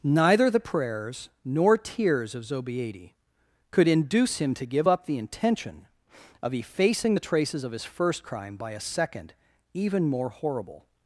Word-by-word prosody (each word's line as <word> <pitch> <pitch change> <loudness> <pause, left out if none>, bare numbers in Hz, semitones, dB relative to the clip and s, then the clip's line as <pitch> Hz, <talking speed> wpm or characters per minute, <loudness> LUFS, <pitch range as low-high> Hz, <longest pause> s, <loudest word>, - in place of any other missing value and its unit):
Neither 165 - +6
the 235 -1 +3
prayers 120 - -5 0.2
nor 170 +12 +5
tears 155 - -1
of 120 -2 -10
Zobeide 120 -8 -7 0.6
could 180 -3 +5
induce 165 - +3
him 140 -5 -1
to 130 - -7
give 145 +8 +2
up 180 0 +4
the 145 -3 -2
intention 115 - -3 0.5
of 120 +1 -4
effacing 195 - +1
the 195 - +3
traces 155 -4 -1
of 125 - -6
his 115 - -8
first 175 -3 -2
crime 100 -4 -10
by 110 +1 -9
a 105 - -11
second - - -4 0.4
even 195 -2 0
more 130 -2 -1
horrible. 145 0 -7
145 Hz, 155 wpm, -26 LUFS, 120-185 Hz, 0.6 s, Neither